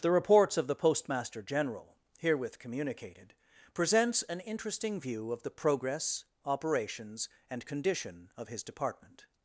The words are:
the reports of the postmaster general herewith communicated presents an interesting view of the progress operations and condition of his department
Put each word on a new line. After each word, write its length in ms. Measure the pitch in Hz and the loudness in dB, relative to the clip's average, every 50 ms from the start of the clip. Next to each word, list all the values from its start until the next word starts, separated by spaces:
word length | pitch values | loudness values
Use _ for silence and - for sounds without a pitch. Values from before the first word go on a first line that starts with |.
the 80 | - 170 | 4 6
reports 480 | 180 180 175 - 208 208 196 - - | 4 4 8 8 8 8 8 6 2
of 80 | 170 139 | 0 0
the 80 | 131 139 | 0 -2
postmaster 680 | - - 160 147 - - - 139 123 117 - - 117 101 | 4 4 4 4 4 0 -2 -2 -2 -2 -4 -8 -10 -8
general 520 | - 139 147 151 131 110 92 - - _ _ _ _ _ | -2 -2 -2 0 -2 -4 -8 -10 -16 _ _ _ _ _
herewith 400 | - - 165 156 135 127 110 - | -4 0 0 0 2 0 -6 -8
communicated 800 | _ - 123 117 135 147 139 117 - 120 95 87 - - - - _ _ _ _ - - - _ | _ -12 -8 -6 -4 -4 -6 -6 -8 -12 -16 -16 -18 -20 -20 -20 _ _ _ _ -20 -20 -12 _
presents 480 | - 170 160 208 226 233 240 233 - | -2 0 4 4 4 4 2 0 -4
an 180 | - - 170 | -4 -4 -8
interesting 640 | 180 185 220 214 214 - 220 190 - - 214 208 185 | -8 -6 -8 -10 -8 -6 -8 -6 -4 -4 -4 -4 -4
view 320 | 135 131 117 110 110 113 | -4 -4 -4 -4 -4 -4
of 100 | 120 117 | -6 -4
the 80 | - 135 | -6 -10
progress 760 | _ - - 156 143 131 131 131 139 160 - - - - - _ _ _ _ | _ 0 2 2 2 2 0 -4 -4 -4 -4 -6 -6 -6 -10 _ _ _ _
operations 840 | 143 139 135 - 160 156 127 107 101 - - 110 107 107 113 - - _ _ _ _ | -4 -4 -2 0 0 0 0 0 -2 -8 -12 -12 -12 -10 -10 -10 -12 _ _ _ _
and 160 | 127 123 - | -8 -8 -8
condition 680 | - 143 143 139 190 180 - - 101 87 87 87 95 _ | -6 -6 -2 0 0 -2 -2 -6 -10 -12 -14 -20 -18 _
of 120 | - 117 - | -12 -10 -10
his 140 | 120 104 | -10 -10
department 640 | - - - - 147 - - _ - 104 - - - _ _ _ | -10 -12 -6 -4 -4 -4 -4 _ -20 -20 -20 -20 -20 _ _ _